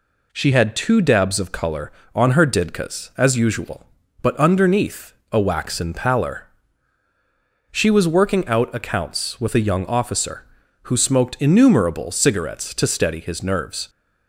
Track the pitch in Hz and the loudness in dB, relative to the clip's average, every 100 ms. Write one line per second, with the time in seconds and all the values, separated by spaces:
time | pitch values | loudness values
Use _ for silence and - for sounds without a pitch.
0 | _ _ _ - 147 131 110 - - 226 | _ _ _ -2 2 4 2 -2 2 2
1 | 165 107 95 95 92 - 85 76 73 - | 4 2 2 -2 -6 -6 -6 -6 -12 -16
2 | _ - 127 135 151 98 85 - - - | _ 0 2 4 2 0 -4 -8 -10 -10
3 | - - 135 123 113 - - - _ _ | -14 0 0 2 0 -2 -8 -14 _ _
4 | _ _ 123 - 156 185 185 202 151 - | _ _ -4 2 2 4 2 2 -2 -6
5 | - _ _ 110 95 82 - - 85 82 | -20 _ _ 0 0 -2 -6 -8 -6 -4
6 | 127 127 76 67 - _ _ _ _ _ | -2 -2 -2 -8 -18 _ _ _ _ _
7 | _ _ _ _ _ _ _ - 214 208 | _ _ _ _ _ _ _ -2 2 4
8 | 170 170 202 196 135 113 123 120 - 101 | 4 2 2 0 0 0 0 -6 -6 -4
9 | 73 - - - 113 120 104 92 92 120 | -4 -8 -8 -6 -2 0 0 -2 -2 -4
10 | 120 104 - - _ _ _ _ - 127 | -2 -6 -6 -10 _ _ _ _ -4 -2
11 | - 131 123 - 139 196 269 147 85 80 | 2 2 0 0 4 6 8 6 2 -4
12 | - - 147 98 76 55 - - - - | -8 0 0 0 -6 -8 -10 -4 -4 0
13 | 85 82 - 85 92 92 - - - _ | -2 -2 -8 -6 -4 -4 -4 -12 -14 _
14 | _ _ | _ _